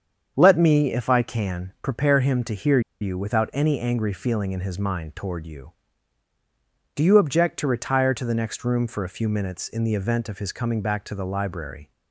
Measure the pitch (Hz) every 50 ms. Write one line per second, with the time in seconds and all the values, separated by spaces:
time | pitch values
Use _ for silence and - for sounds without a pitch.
0 | _ _ _ _ _ _ _ 127 156 196 185 160 170 160 151 147 147 123 - 123
1 | - - 127 123 120 - - 113 104 95 90 87 92 90 - _ - - 120 -
2 | 147 147 143 139 127 143 131 123 117 - 110 98 - 147 143 131 113 _ _ _
3 | 104 95 92 90 98 - - 110 113 - - 139 147 156 147 101 107 120 120 117
4 | 107 104 95 - - 127 117 107 101 95 95 90 92 98 87 92 101 101 92 85
5 | 80 78 - - - 98 87 85 78 80 78 69 65 - _ _ _ _ _ _
6 | _ _ _ _ _ _ _ _ _ _ _ _ _ _ _ _ _ _ _ -
7 | 156 180 208 208 180 143 - 165 170 170 - - - 139 123 113 - - 135 135
8 | 131 131 131 - 127 117 117 113 113 104 - - - 123 123 120 120 113 - 110
9 | 95 87 - - 113 110 107 104 98 92 92 - - - - 113 113 113 107 101
10 | 95 110 117 117 113 - 101 - 104 92 - - 123 117 117 110 98 107 104 104
11 | _ - 104 95 95 92 98 98 101 98 87 90 76 69 67 73 76 _ _ _
12 | _ _